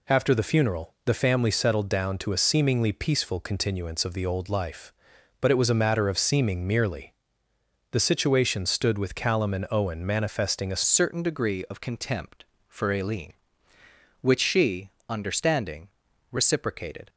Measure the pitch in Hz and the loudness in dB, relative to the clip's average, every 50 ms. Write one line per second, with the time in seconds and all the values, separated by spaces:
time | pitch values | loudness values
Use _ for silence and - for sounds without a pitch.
0 | _ - 135 131 - - 131 110 107 - - 156 143 110 90 80 80 - _ _ | _ 2 2 2 4 4 2 2 2 2 2 2 2 2 0 -4 -6 -10 _ _
1 | _ - 113 - - 127 127 127 120 113 - - - 120 110 107 104 95 104 95 | _ -2 0 2 2 2 4 4 2 2 0 2 2 2 2 2 0 0 0 0
2 | 95 95 95 95 - 107 95 85 - - - 156 147 139 127 120 117 107 101 _ | 0 -2 -4 -4 -4 -4 -2 0 0 2 2 2 2 2 2 2 0 0 -2 _
3 | - - 151 - - - 98 87 - - 101 92 - 104 98 92 85 82 82 - | -2 -2 -2 -2 -2 -4 -6 -6 -4 -4 -4 -2 -2 -2 -2 -2 -4 -6 -4 -4
4 | - 98 87 95 92 90 90 92 90 98 101 98 90 80 - - - - _ _ | -4 -4 -2 -2 -2 -2 -2 -2 -2 -2 -2 -2 -2 -4 -8 -12 -18 -20 _ _
5 | _ _ - - _ _ _ _ - 127 139 127 123 117 117 110 110 110 110 110 | _ _ -20 -20 _ _ _ _ 2 4 4 4 4 4 4 4 4 4 4 4
6 | 104 98 95 - - - 143 143 127 107 92 90 90 92 107 117 117 98 82 69 | 2 2 0 0 0 0 2 2 2 2 0 -2 -2 0 2 2 2 0 -2 -6
7 | - - _ _ _ _ _ _ _ _ _ _ _ _ _ _ _ _ - 117 | -12 -16 _ _ _ _ _ _ _ _ _ _ _ _ _ _ _ _ -2 0
8 | - - 170 - - 147 135 131 127 - - 104 92 - - - - 117 107 101 | 2 2 0 0 2 2 4 4 4 2 0 -2 -2 -2 -2 0 2 0 2 0
9 | 98 95 - - - 120 113 110 107 101 98 95 95 - 113 107 101 92 82 82 | -2 -4 -6 -4 -2 0 0 2 0 0 -2 -2 -4 -2 0 0 0 0 -4 -4
10 | 87 98 104 110 107 98 - - 104 95 - - 98 95 95 - - - - - | -4 -2 -2 -2 -2 -2 -2 -2 -2 -2 -2 -4 -4 -4 -2 -2 0 2 4 4
11 | 180 - - 170 170 170 156 - 120 107 98 92 - - 98 - - 127 117 - | 2 0 0 -4 -4 -4 -2 -2 -2 -2 -2 -4 -6 -10 -12 -10 -8 -8 -8 -8
12 | - - 123 92 80 - - _ - _ _ _ _ _ _ - 110 101 101 98 | -4 -4 -4 -6 -6 -12 -20 _ -20 _ _ _ _ _ _ -4 -2 -2 0 -2
13 | 95 98 113 98 76 - - _ _ _ _ _ _ _ _ _ - - - _ | -2 -4 -4 -6 -8 -14 -18 _ _ _ _ _ _ _ _ _ -20 -20 -20 _
14 | _ _ _ _ - 127 131 - - - - 190 165 110 92 90 98 - _ _ | _ _ _ _ 2 2 2 4 2 2 4 4 4 4 2 -4 -8 -14 _ _
15 | _ - 117 107 101 101 - - - 160 160 139 107 82 76 78 85 - _ _ | _ -8 -6 -4 -4 -4 -4 0 0 2 0 0 -2 -4 -8 -10 -14 -20 _ _
16 | _ _ _ _ _ _ 120 123 120 - 156 131 - 110 - - 90 80 71 - | _ _ _ _ _ _ -4 -2 0 0 0 0 -2 -6 -6 -6 -10 -10 -10 -12
17 | - - _ | -16 -16 _